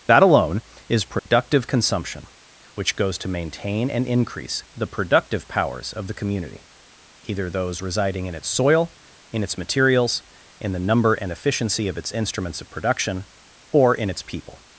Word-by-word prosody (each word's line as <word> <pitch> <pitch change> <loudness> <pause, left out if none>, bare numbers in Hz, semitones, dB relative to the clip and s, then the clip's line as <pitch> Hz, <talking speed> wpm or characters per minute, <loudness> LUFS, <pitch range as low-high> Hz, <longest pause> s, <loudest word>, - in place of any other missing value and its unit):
That - - +10
alone 95 +8 +6 0.3
is 115 -4 +2
productive 120 +2 +2
consumption 120 -5 0 0.5
which - - -1
goes 95 -3 -1
to - - -8
maintain 95 - -3
and 125 -1 -1
increase 120 -1 -1
the - - -3
productive - - +1
powers 65 -1 -2
of 110 -3 -8
the 110 - -6
community; 100 -4 -6 0.6
either 100 -3 -4
those 90 -1 -4
residing 95 0 -2
in 90 - -7
its 75 - -7
soil, 160 +6 +4 0.4
in 110 -1 -2
its 100 -2 -3
materials, 125 +6 +3 0.4
in 100 - -4
the 90 - -4
number 110 +4 +4
and 100 -5 -5
efficiency 110 -1 0
of 95 - -5
its - - -5
instruments 100 -6 -4
of - - -17
production, 95 +1 -1 0.5
or 130 -5 +6
in 110 -2 -2
its 95 - -5
people. - - -12
105 Hz, 160 wpm, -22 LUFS, 95-120 Hz, 0.6 s, That